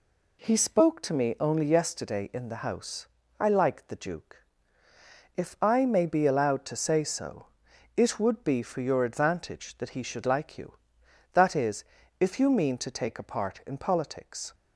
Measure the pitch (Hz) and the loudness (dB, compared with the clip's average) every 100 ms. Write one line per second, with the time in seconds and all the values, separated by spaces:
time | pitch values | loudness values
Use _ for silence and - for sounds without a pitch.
0 | _ _ _ _ - 220 - - 320 320 | _ _ _ _ -2 0 2 4 4 2
1 | - 151 117 - 151 160 147 165 165 - | -4 0 0 0 0 0 4 2 2 -8
2 | 113 104 101 123 120 110 127 90 - - | -6 -6 -6 -10 -10 -8 -6 -8 -10 -14
3 | - _ _ _ 208 202 160 - _ - | -16 _ _ _ 2 4 2 -2 _ -12
4 | 98 80 _ - _ _ _ _ _ _ | -10 -10 _ -20 _ _ _ _ _ _
5 | - - _ - 175 - 208 247 262 202 | -20 -20 _ -8 -8 0 2 4 4 2
6 | 170 156 147 135 143 135 - 113 - 156 | 2 2 2 4 2 0 -4 -8 0 0
7 | 151 - 76 - - _ _ - _ - | 0 -8 -10 -14 -20 _ _ -20 _ 2
8 | 233 - 220 226 - 127 117 - 127 131 | 2 2 0 0 0 -2 -2 -6 -2 0
9 | 120 117 151 175 - - - - 127 131 | 0 0 0 0 -8 -14 -14 -12 -10 -8
10 | 120 120 123 135 - - - _ _ _ | -8 -4 0 0 -2 -16 -16 _ _ _
11 | _ _ _ 180 185 156 113 101 _ _ | _ _ _ 4 4 4 -2 -4 _ _
12 | _ _ 185 - 269 247 147 123 131 - | _ _ -2 2 2 4 2 -2 -8 -6
13 | 117 - 104 120 98 - - 135 - 175 | -6 -6 -8 -4 -6 -8 -12 -6 0 0
14 | 147 - - - - _ _ | 0 -12 -14 -14 -14 _ _